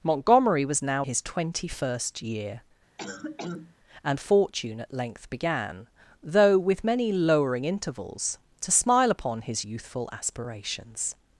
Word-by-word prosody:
Montgomery 165 - +5
was 145 0 +1
now 140 0 -1
his 130 -4 -1
twenty 170 +1 -4
first 125 -9 -4
year, 110 -1 -8 1.4
and 140 -2 -1
fortune 120 - +1
at 120 - -13
length 120 -4 -8
began, 130 - -4 0.3
though 200 +4 +6
with 190 +1 0
many 230 -1 +1
lowering 150 -8 +2
intervals, 185 +7 -4 0.2
to 185 - -1
smile 245 +2 +6
upon 115 - -6
his 110 -4 -4
youthful 115 +3 -9
aspirations. 115 -1 -5
140 Hz, 120 wpm, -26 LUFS, 115-185 Hz, 1.4 s, though